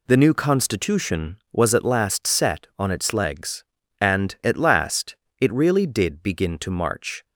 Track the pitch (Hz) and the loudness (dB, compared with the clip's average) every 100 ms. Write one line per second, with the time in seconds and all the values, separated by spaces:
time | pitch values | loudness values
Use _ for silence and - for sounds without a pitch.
0 | - 123 151 151 143 135 - 104 - 208 | 4 6 6 4 0 0 0 -4 -2 -2
1 | - 82 80 95 _ - 113 113 117 120 | -2 -4 -4 -10 _ 2 4 4 2 0
2 | 101 - - - 139 76 - - 98 90 | -2 -2 -2 0 0 -2 -10 -6 -4 -2
3 | - 107 85 71 - - _ _ _ _ | -2 -2 -2 -4 -10 -12 _ _ _ _
4 | 101 95 98 - 117 - 156 95 78 - | 0 2 -2 -2 -2 0 2 2 2 -6
5 | - - _ _ 123 120 165 190 190 110 | -8 -16 _ _ -2 2 2 2 0 0
6 | 87 73 98 90 92 82 - 90 82 - | -2 -2 -6 -2 -4 -4 -6 -2 -2 -4
7 | - - _ | -10 -12 _